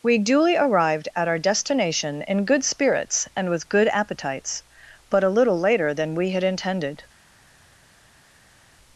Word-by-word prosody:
We 235 0 +4
duly 290 +11 +3
arrived 160 - +2
at 170 -1 -1
our 165 0 0
destination 165 - -1
in 195 +2 -2
good 280 +2 +2
spirits 275 -1 +1
and 190 -2 -3
with 170 -2 -3
good 210 +2 +3
appetites, 185 -10 -4 0.5
but 195 -1 +3
a 190 +2 +1
little 230 -8 +3
later 185 -6 +2
than 155 +1 -4
we 180 +2 -1
had 185 0 -2
intended. 185 -5 -3
190 Hz, 140 wpm, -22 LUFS, 160-220 Hz, 0.5 s, We